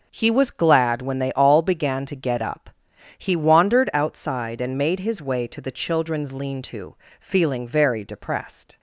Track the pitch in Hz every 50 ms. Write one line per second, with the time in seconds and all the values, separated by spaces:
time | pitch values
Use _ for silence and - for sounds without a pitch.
0 | _ _ - - 226 226 220 247 277 - _ - 170 160 151 131 123 120 120 120
1 | 127 135 131 131 131 131 - 131 139 139 147 160 160 180 180 151 151 139 131 135
2 | 139 135 147 131 - 127 120 117 110 95 - - _ - - _ _ _ _ _
3 | - - - _ - 190 180 165 151 156 156 165 180 202 233 254 262 - - 147
4 | 147 156 - - - 151 135 123 117 113 117 117 127 127 131 135 143 160 180 180
5 | 185 220 226 185 151 135 127 123 120 117 - - 127 135 - - - - 165 160
6 | 160 160 160 151 147 135 135 135 139 139 135 131 123 - - 104 90 78 - _
7 | _ - - _ _ - - 190 170 147 135 123 123 120 127 151 151 135 120 110
8 | 101 - 104 - - - 147 107 - - - - - _ - _